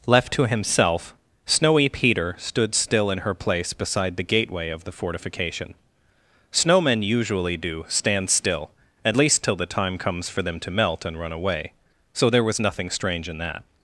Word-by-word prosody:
Left 125 +1 +5
to 145 -3 +2
himself, 95 -7 +1 0.3
Snowy 155 -3 +5
Peter 115 -10 +1
stood 110 -5 -2
still 110 -2 +2
in 95 - -3
her 105 +1 -3
place 85 0 -2
beside 90 -2 -3
the 95 - -3
gateway 90 -4 0
of 80 +1 -9
the - - -11
fortification. - - -6 0.8
Snowmen 165 - +4
usually 100 -5 -1
do 80 -1 -7
stand 100 -4 +1
still, - - +2 0.3
at 110 +2 +2
least 145 +1 +5
till - - +1
the - - -3
time 95 -1 -3
comes 90 -2 -4
for 95 - -3
them 90 -2 -5
to 95 - -8
melt 90 -4 0
and 80 0 -7
run 80 -1 -7
away, 90 +3 -4 0.4
so 120 - +3
there 120 0 +4
was 110 +1 -1
nothing 100 -3 -2
strange 85 -4 -3
in 80 -2 -10
that. 85 -1 -7
95 Hz, 180 wpm, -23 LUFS, 85-115 Hz, 0.8 s, Left